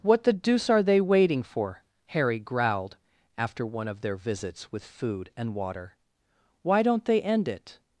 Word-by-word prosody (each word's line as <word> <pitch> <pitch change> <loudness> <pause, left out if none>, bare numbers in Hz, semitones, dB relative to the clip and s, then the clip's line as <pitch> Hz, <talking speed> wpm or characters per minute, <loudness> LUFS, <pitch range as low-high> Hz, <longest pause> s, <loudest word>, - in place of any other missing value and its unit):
"What 225 +3 +5
the 240 - +5
deuce 235 +4 +1
are 220 -3 +6
they 200 0 +5
waiting 190 -8 +4
for?" 100 -5 -6 0.2
Harry 120 -8 0
growled, 110 -4 -2 0.4
after 115 +1 -4
one 110 0 -7
of 105 -1 -8
their 100 -2 -3
visits 95 +1 -7
with - - -9
food 100 -6 -7
and 115 -2 -5
water. 95 -2 -8 0.7
"Why 195 +5 +4
don't 235 -1 +2
they 220 -2 +3
end 215 0 0
it?" - - -8
120 Hz, 175 wpm, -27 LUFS, -, 0.7 s, are